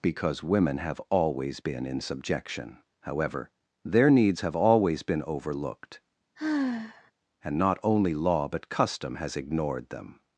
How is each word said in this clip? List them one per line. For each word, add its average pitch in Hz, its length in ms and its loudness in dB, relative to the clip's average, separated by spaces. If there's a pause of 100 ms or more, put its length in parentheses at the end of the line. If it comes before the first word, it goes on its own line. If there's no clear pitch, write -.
Because 80 420 -2
women 80 340 2
have 78 220 -6 (100)
always 69 500 0
been 65 300 -6
in 67 140 -4
subjection, 67 760 -6 (220)
however, 69 500 -4 (340)
their 127 260 6
needs 110 320 6
have 82 140 -4
always 95 480 4
been 80 200 -2
overlooked, 71 760 -6 (1400)
and 76 140 -2
not 95 240 2
only 104 320 2
law 78 340 0
but - 220 -8
custom - 480 -2
has 73 200 -8
ignored 71 540 -4
them. 53 300 -14 (180)